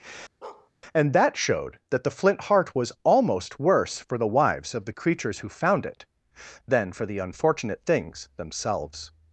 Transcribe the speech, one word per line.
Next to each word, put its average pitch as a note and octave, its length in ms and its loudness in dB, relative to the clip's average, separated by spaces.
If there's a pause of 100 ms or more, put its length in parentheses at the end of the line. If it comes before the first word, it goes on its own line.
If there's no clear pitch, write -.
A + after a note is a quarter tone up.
(920)
And D3 220 2
that F#3+ 240 4
showed D2 400 -2 (140)
that B2+ 120 0
the C#3+ 60 0
Flint - 360 0
Heart G3 280 2
was B2 180 -2 (120)
almost E3 560 2
worse C#3+ 400 2
for - 180 -6
the A#2 80 0
wives G#2+ 480 2
of A2 120 -6
the G#2+ 80 -8
creatures E3+ 480 -4
who G#2 80 -12
found E3 360 0
it - 220 -12 (580)
than G#2 280 2
for A2 140 -6
the G2+ 120 -6
unfortunate F#2+ 680 -2
things A2 500 -2
themselves. D#2+ 760 -6 (220)